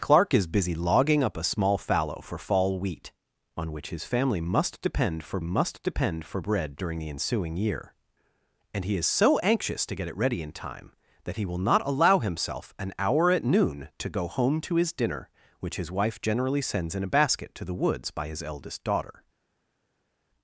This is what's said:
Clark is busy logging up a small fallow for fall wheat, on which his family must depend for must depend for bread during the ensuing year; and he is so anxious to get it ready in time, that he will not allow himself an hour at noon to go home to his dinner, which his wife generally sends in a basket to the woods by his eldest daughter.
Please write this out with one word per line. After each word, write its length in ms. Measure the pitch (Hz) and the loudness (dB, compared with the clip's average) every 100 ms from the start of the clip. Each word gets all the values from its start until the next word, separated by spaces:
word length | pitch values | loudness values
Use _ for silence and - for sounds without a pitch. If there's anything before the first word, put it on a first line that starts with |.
Clark 320 | - 151 196 | 6 6 6
is 140 | 117 85 | 4 4
busy 260 | 101 87 | 2 2
logging 500 | 80 87 104 143 151 | 0 4 4 6 4
up 140 | 120 - | 2 0
a 60 | |
small 340 | 87 - 98 101 | -2 2 2 2
fallow 440 | - 90 78 73 | 2 0 0 -4
for 160 | - 90 | -8 -10
fall 400 | - 98 95 95 | 0 2 4 0
wheat, 320 | 95 82 - _ _ _ _ | -2 -4 -12 _ _ _ _
on 160 | - 80 | -6 -4
which 200 | 78 - | -4 -6
his 120 | 82 | -8
family 380 | - 120 135 95 | -2 0 2 2
must 400 | 82 110 180 - | 2 2 0 -2
depend 420 | - - 113 82 | -2 2 2 0
for 160 | - 95 | -4 -4
must 400 | 85 101 175 - | 0 0 0 -2
depend 420 | - - 123 82 | -4 0 0 -2
for 160 | - 95 | -4 -6
bread 360 | 90 104 76 69 | 0 0 -2 -4
during 240 | 90 82 | -4 -2
the 120 | 78 | -4
ensuing 460 | 71 - 113 85 | -4 -2 0 0
year; 400 | 85 107 78 - _ _ _ _ _ _ _ _ | 0 0 -2 -8 _ _ _ _ _ _ _ _
and 100 | 104 | -6
he 140 | 92 95 | -2 -2
is 100 | - | 0
so 320 | - 226 311 | 2 4 4
anxious 460 | 185 226 - - | 2 0 -2 -6
to 100 | - | -6
get 140 | 87 87 | -4 -6
it 80 | 90 | -2
ready 240 | 127 98 | -2 -2
in 100 | 76 | -6
time, 400 | - 76 50 - _ _ _ | -8 -10 -10 -16 _ _ _
that 140 | - 95 | -8 -4
he 80 | |
will 120 | 98 87 | -2 0
not 240 | 98 165 | 2 2
allow 340 | 139 135 170 190 | 0 2 4 4
himself 540 | 110 82 - 65 - - | 2 -2 -4 -6 -10 -8
an 160 | 95 - | -8 -2
hour 320 | 98 143 175 | 0 2 2
at 140 | 180 | 2
noon 420 | 120 196 131 71 76 _ | 2 2 2 -2 -12 _
to 120 | 98 | -6
go 180 | 95 87 | -2 -2
home 320 | - 127 156 | 2 2 2
to 160 | - | 0
his 160 | 170 170 | 0 0
dinner, 380 | - 113 71 - _ _ _ | 0 -2 -2 -10 _ _ _
which 160 | 85 - | -6 -4
his 120 | 85 | -4
wife 300 | 92 110 - | 0 -2 0
generally 420 | 110 110 131 143 | 0 0 2 0
sends 320 | - 98 82 | -2 -2 -2
in 100 | 95 | -2
a 100 | 98 | 0
basket 420 | 139 151 - - | 2 2 0 -6
to 80 | - | -10
the 100 | 87 | -6
woods 380 | 90 165 69 - | 0 0 0 -6
by 160 | - 76 | -6 -6
his 160 | 76 | -6
eldest 400 | 76 73 73 - | -6 -8 -10 -8
daughter. 400 | - 101 - - _ _ _ _ _ _ _ _ _ _ _ _ | -2 -2 -2 -16 _ _ _ _ _ _ _ _ _ _ _ _